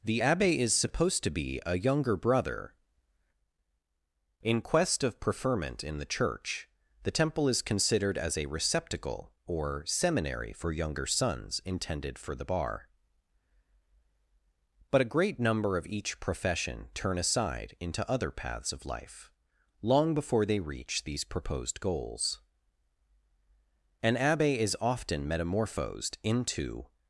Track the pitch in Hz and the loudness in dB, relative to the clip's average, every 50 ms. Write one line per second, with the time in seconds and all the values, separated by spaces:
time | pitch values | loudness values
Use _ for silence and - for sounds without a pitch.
0 | - 110 113 113 110 135 165 180 202 185 160 131 123 113 - - - - - - | 0 2 2 4 4 4 4 6 4 4 4 4 4 4 4 2 2 0 2 2
1 | 165 190 - - - 98 73 80 71 65 65 64 - 82 90 92 95 131 135 147 | 2 2 2 0 -2 0 0 0 -2 -2 -4 -4 -2 0 0 2 2 2 2 2
2 | 143 120 95 82 - 113 127 127 92 71 58 50 50 - _ _ _ _ _ _ | 2 2 0 2 4 4 4 4 2 0 -6 -6 -10 -14 _ _ _ _ _ _
3 | _ _ _ _ _ _ _ _ _ _ _ _ _ _ _ _ _ _ _ _ | _ _ _ _ _ _ _ _ _ _ _ _ _ _ _ _ _ _ _ _
4 | _ _ _ _ _ _ _ _ - 110 117 113 - - - 156 180 - - - | _ _ _ _ _ _ _ _ 0 0 0 0 2 2 4 4 4 4 2 0
5 | - 120 - _ - 110 - - - 131 127 101 78 65 60 - - 73 76 73 | 0 -2 -2 _ -2 -2 -2 0 0 0 0 0 -2 -4 -6 -6 -6 -6 -4 -4
6 | 71 - - - 123 82 57 - - - - - - _ _ _ _ _ _ _ | -4 -4 -2 0 0 0 0 -4 -6 -8 -8 -8 -10 _ _ _ _ _ _ _
7 | - 104 - - 160 160 - 165 147 135 120 - - - 110 98 - - 117 104 | -4 -2 2 2 0 2 2 2 2 4 2 2 0 0 0 2 4 4 4 2
8 | 101 98 92 - 80 82 - 80 73 69 73 80 - - - 165 - - - 76 | 2 2 0 0 -2 -2 -2 -2 -2 -2 -4 -2 0 0 0 0 -2 -4 -6 -4
9 | - 71 57 50 - - _ _ _ - 87 80 76 73 71 73 78 - - - | -4 -6 -6 -6 -10 -16 _ _ _ -4 -2 -2 -2 -2 -4 -4 -4 -4 -2 2
10 | - 175 165 120 78 69 64 58 58 55 50 - - 85 80 78 80 78 73 67 | 2 2 2 2 0 0 -2 -4 -6 -8 -8 -4 -4 -2 0 0 -2 -2 -2 -4
11 | 67 - - - 131 117 76 58 50 50 - - - 92 92 85 - - 82 73 | -2 -2 0 2 2 2 0 -2 -6 -8 -8 -8 -4 -4 -4 -4 -4 -4 -6 -6
12 | 69 69 67 - - - 71 64 69 - 92 90 73 57 52 - - _ _ _ | -6 -8 -10 -10 -8 -8 -8 -8 -4 -2 -2 0 0 -2 -4 -8 -10 _ _ _
13 | _ _ _ _ _ _ _ _ _ _ _ _ _ _ _ _ _ _ _ _ | _ _ _ _ _ _ _ _ _ _ _ _ _ _ _ _ _ _ _ _
14 | _ _ _ _ _ _ _ _ _ _ _ _ _ _ _ _ - _ - 131 | _ _ _ _ _ _ _ _ _ _ _ _ _ _ _ _ -4 _ 2 2
15 | 131 113 - 156 185 214 151 - 120 113 110 110 107 101 95 87 - 87 104 104 | 2 4 2 2 2 2 0 2 2 4 4 4 2 2 0 0 -2 -4 -6 -6
16 | - - - - - - 85 - - 92 85 - - - 60 55 52 - - - | -4 -6 -8 -4 -4 -4 -2 0 0 0 0 0 -2 -4 -6 -8 -10 -10 -10 -4
17 | - 98 92 90 87 - - 131 113 85 62 57 53 - - _ 85 87 78 - | -2 0 0 0 0 2 2 2 0 0 -2 -6 -8 -12 -10 _ -8 -6 -4 -4
18 | - - 127 127 98 73 - - - 62 58 58 - - - - - 71 60 57 | -2 -2 -2 -2 -2 -4 -4 -6 -6 -6 -6 -6 -6 -8 -8 -8 -8 -8 -8 -8
19 | - - - - - - _ _ _ _ _ _ _ _ _ _ - 110 127 143 | -8 -14 -18 -20 -20 -20 _ _ _ _ _ _ _ _ _ _ 2 4 6 6
20 | 156 160 156 151 139 - 127 113 107 98 107 104 85 76 69 64 60 - - - | 6 4 2 0 2 2 4 4 4 4 2 0 0 -4 -6 -8 -6 -6 -6 -4
21 | - 78 73 71 - _ - - - - 76 65 60 - - - - 98 87 71 | -4 -4 -6 -6 -6 _ -4 -4 -2 -2 -2 -2 -2 -6 -8 -2 -2 -2 0 0
22 | 58 57 57 - - - - - _ _ _ _ _ _ _ _ _ _ _ _ | -4 -6 -6 -4 -4 -4 -4 -6 _ _ _ _ _ _ _ _ _ _ _ _
23 | _ _ _ _ _ _ _ _ _ _ _ _ _ _ _ _ _ _ _ _ | _ _ _ _ _ _ _ _ _ _ _ _ _ _ _ _ _ _ _ _
24 | - 113 120 120 131 147 165 147 156 147 139 113 110 101 - - 107 120 127 120 | 2 2 2 4 4 2 4 4 4 4 4 2 2 0 0 0 0 0 0 0
25 | - - 87 73 71 73 82 82 85 85 95 107 113 104 - - 67 52 50 52 | -2 -4 -2 -2 0 0 0 0 0 0 0 0 0 0 -2 -4 -4 -4 -4 -6
26 | - - - _ - 107 113 123 120 - - - 71 60 57 58 - - _ _ | -8 -8 -8 _ -2 0 0 0 0 -2 -2 -4 -4 -4 -6 -8 -12 -14 _ _
27 | _ | _